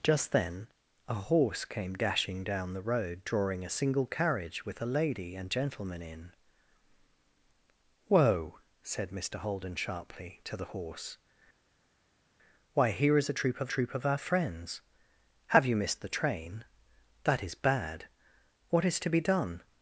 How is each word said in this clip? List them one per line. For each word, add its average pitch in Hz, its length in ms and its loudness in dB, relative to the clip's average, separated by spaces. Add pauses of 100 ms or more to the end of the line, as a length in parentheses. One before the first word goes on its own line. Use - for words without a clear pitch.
Just - 280 4
then 95 360 0 (400)
a 113 60 -4
horse 110 520 2
came 92 280 -4
dashing 95 500 -2
down 92 300 -2
the 95 80 -6
road 95 420 -2
drawing 98 400 0
a 90 60 -6
single 135 360 0
carriage 123 600 -2
with - 160 -6
a 113 40 -2
lady 120 500 -2
and 92 160 -6
gentleman 101 500 -2
in." 82 300 -12 (1800)
Whoa!" 113 500 6 (260)
said - 280 -6
Mister - 260 -6
Holden 95 380 -4
sharply, - 680 -8
to - 120 -6
the 92 160 -8
horse." 85 440 -8 (1600)
Why, 123 160 4
here 147 280 4
is 139 120 2
a - 40 -4
troop - 260 -2
of 127 120 -6
troop 123 260 -2
of 127 120 -4
our 139 120 2
friends. 101 640 -2 (680)
Have 143 180 8
you 120 120 4
missed - 240 0
the - 80 -10
train? 101 560 -4 (580)
That 135 180 2
is 92 140 -6
bad. 92 520 0 (640)
What 170 140 4
is 180 160 0
to - 100 -2
be 160 120 4
done 135 420 0 (180)